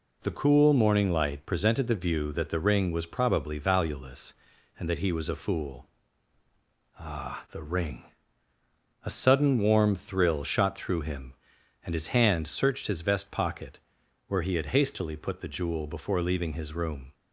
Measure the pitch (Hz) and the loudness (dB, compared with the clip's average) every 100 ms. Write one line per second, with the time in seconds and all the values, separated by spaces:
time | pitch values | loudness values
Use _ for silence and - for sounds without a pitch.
0 | _ _ 104 92 147 147 147 143 107 104 | _ _ -6 0 4 6 6 6 4 4
1 | 98 85 73 71 - 85 107 117 120 104 | 4 2 0 -4 -4 0 2 0 -2 0
2 | 87 80 73 76 78 82 92 104 92 82 | 0 0 -2 -2 -2 0 2 2 2 -2
3 | 80 - 123 90 73 76 85 92 82 69 | -4 -2 0 0 -2 -4 0 2 0 -4
4 | 64 67 - - _ _ _ - 82 80 | -10 -14 -16 -18 _ _ _ -8 -4 -2
5 | 95 82 78 80 - 85 71 64 - _ | 0 -2 -4 -4 -4 -4 -4 -10 -18 _
6 | _ _ _ _ _ _ _ _ _ - | _ _ _ _ _ _ _ _ _ -14
7 | 78 73 - - - 82 76 90 78 62 | -8 -8 -8 -10 -10 -12 -2 -2 -2 -6
8 | - _ _ _ _ _ _ _ _ _ | -14 _ _ _ _ _ _ _ _ _
9 | - - - 135 143 127 104 107 107 98 | -6 2 4 6 4 4 4 6 4 2
10 | - 95 87 76 73 - 98 - - 87 | -2 2 2 2 -2 0 0 -2 -4 -2
11 | 76 71 64 - _ _ _ _ - 82 | -2 -6 -10 -18 _ _ _ _ -6 -4
12 | - 123 113 87 78 - 135 120 - 85 | 0 2 4 2 -2 0 0 0 -6 -2
13 | 87 101 - - 87 - 71 - _ _ | 0 -2 -2 -2 -2 -4 -14 -16 _ _
14 | _ _ _ 98 85 87 71 135 135 - | _ _ _ -2 0 -2 0 0 0 -2
15 | 82 76 - 90 78 76 85 82 76 80 | -6 -4 -6 -6 -8 -4 -4 -2 -4 -6
16 | - 92 87 90 82 78 76 80 82 71 | -2 0 0 0 -2 -4 -6 -4 -4 -4
17 | 65 _ _ | -12 _ _